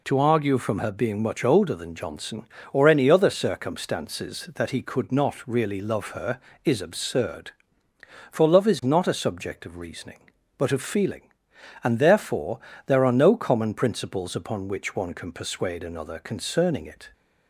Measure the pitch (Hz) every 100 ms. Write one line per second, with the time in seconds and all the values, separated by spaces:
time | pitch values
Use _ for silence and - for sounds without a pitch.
0 | - 135 143 160 143 131 - 101 110 98
1 | 120 104 110 - 120 175 202 90 85 82
2 | 87 76 - 110 - - - 139 147 156
3 | 127 185 190 - 117 90 95 87 - 90
4 | 73 - 95 - - - 117 127 - 131
5 | 107 131 135 - - 120 104 98 104 107
6 | - - 92 127 - _ - 110 82 -
7 | - 135 98 76 - _ _ _ _ _
8 | - - - - 156 180 208 170 123 160
9 | 185 147 123 87 - - 92 85 85 76
10 | - - _ _ _ _ 131 135 - 208
11 | 175 80 _ _ _ _ - - 123 117
12 | 151 208 - 101 76 - - - - 135
13 | 131 123 160 240 - 120 110 101 123 -
14 | - 98 90 107 - 107 95 98 - -
15 | 90 82 87 - 92 - 101 85 85 85
16 | 80 82 - 113 - - 175 123 78 -
17 | - _ _ _